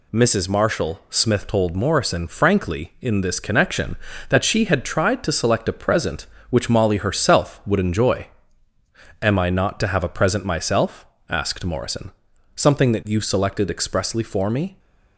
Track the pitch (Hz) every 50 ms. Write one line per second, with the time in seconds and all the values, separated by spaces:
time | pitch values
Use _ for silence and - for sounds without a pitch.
0 | _ _ - 110 120 113 - 104 87 95 98 101 107 110 - - 90 78 82 -
1 | _ _ - - - 113 107 95 - - - 101 92 90 85 95 110 151 165 143
2 | 107 - - 85 85 - - - 143 160 202 196 - - 80 71 85 - _ -
3 | - 127 107 98 92 90 - - - - 101 131 180 - - - 80 - - -
4 | - - - - - - - 127 - - - 220 226 196 165 131 - - - 156
5 | 160 202 262 269 - - 147 - - 117 113 110 - 104 - - - - - 175
6 | 135 85 69 - - - - - - - - 120 - - 117 113 113 107 104 98
7 | 104 98 - - - - 175 117 - - - - - 101 101 98 92 90 87 104
8 | 123 123 - - - - _ _ _ _ _ _ _ _ _ _ _ _ _ -
9 | - - - _ - 107 104 95 90 90 90 92 95 101 - - 113 98 98 92
10 | 87 85 - - 107 95 92 101 87 98 85 85 - - 98 107 160 190 - -
11 | - _ _ _ _ - - 80 71 - - - - 90 82 67 58 - - -
12 | - 95 - _ _ _ _ _ _ _ _ - - 151 139 - 143 123 113 101
13 | - 107 107 107 - - - 98 98 98 - - 101 87 87 - - - - 92
14 | 92 - - 113 110 - - 101 95 104 113 135 170 190 - _ _ _ _ _
15 | _ _ _